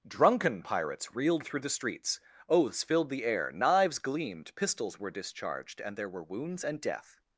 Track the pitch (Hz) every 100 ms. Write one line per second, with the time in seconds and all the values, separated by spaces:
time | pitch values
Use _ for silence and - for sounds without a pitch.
0 | - - 165 240 170 98 - 95 78 71
1 | - 117 147 165 - 143 135 - 123 80
2 | - - _ - - 175 127 - - 160
3 | 151 135 117 104 67 76 131 185 190 143
4 | 135 147 139 85 76 - 196 - 104 87
5 | 98 95 - - 92 67 - - 104 101
6 | 101 90 80 98 160 180 147 151 120 64
7 | - _ _